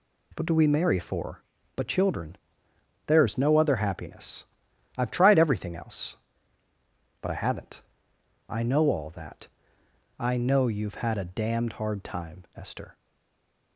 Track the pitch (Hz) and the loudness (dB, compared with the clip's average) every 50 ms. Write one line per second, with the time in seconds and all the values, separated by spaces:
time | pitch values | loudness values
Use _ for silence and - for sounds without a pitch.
0 | _ _ _ _ _ _ - - 160 165 165 160 156 147 143 151 175 175 104 87 | _ _ _ _ _ _ -8 -6 -2 0 4 4 4 4 4 2 2 2 2 0
1 | - - 95 85 80 - 85 - _ _ _ _ _ _ _ - 123 - - - | 0 -2 -4 -4 -4 -6 -10 -12 _ _ _ _ _ _ _ -6 -6 -2 0 2
2 | 190 196 135 95 82 80 90 _ _ _ _ _ _ _ _ _ _ _ _ _ | 2 2 0 -2 -6 -8 -12 _ _ _ _ _ _ _ _ _ _ _ _ _
3 | _ - 151 160 139 107 - - 143 147 151 151 156 147 131 101 110 101 92 - | _ 4 6 6 6 4 2 0 2 4 4 4 4 2 2 2 0 -2 -2 -4
4 | 90 - - - - - - - - _ _ _ _ _ _ _ _ _ _ - | -8 -12 -12 -12 -10 -10 -10 -10 -12 _ _ _ _ _ _ _ _ _ _ -4
5 | 127 - - - 180 208 202 160 165 160 127 - - 87 85 85 - - - - | -4 -2 2 6 6 8 8 8 6 4 2 -2 -2 -8 -10 -10 -10 -10 -8 -8
6 | - - - _ _ _ _ _ _ _ _ _ _ _ _ _ _ _ _ _ | -8 -8 -10 _ _ _ _ _ _ _ _ _ _ _ _ _ _ _ _ _
7 | _ _ _ _ - 90 90 92 98 120 127 87 - _ - - _ _ _ _ | _ _ _ _ -8 -6 -6 -2 -2 -2 -2 -4 -8 _ -20 -20 _ _ _ _
8 | _ _ _ _ _ _ _ _ _ - 98 117 117 120 131 151 160 147 107 80 | _ _ _ _ _ _ _ _ _ -8 -4 -2 -2 0 2 2 2 2 0 -2
9 | 76 78 - 87 80 78 - _ - - _ _ _ _ _ _ _ _ _ _ | -4 -8 -10 -10 -12 -12 -14 _ -20 -20 _ _ _ _ _ _ _ _ _ _
10 | _ _ _ - 120 123 127 123 120 127 135 139 131 120 107 104 107 104 - - | _ _ _ -4 -2 -2 0 0 0 2 2 2 2 2 0 -2 -4 -4 -4 -4
11 | - 117 110 104 92 90 - 107 107 113 117 117 120 117 - - 110 107 107 101 | -2 -2 -2 -2 -4 -4 -4 -4 -2 0 0 -2 -2 -4 -4 -4 -4 -4 -4 -4
12 | - - - 90 85 82 82 92 - _ _ 95 92 - - - 92 90 - _ | -6 -6 -6 -6 -6 -8 -12 -16 -18 _ _ -14 -14 -12 -12 -14 -14 -14 -16 _
13 | _ _ _ _ _ _ _ _ _ _ _ _ _ _ _ | _ _ _ _ _ _ _ _ _ _ _ _ _ _ _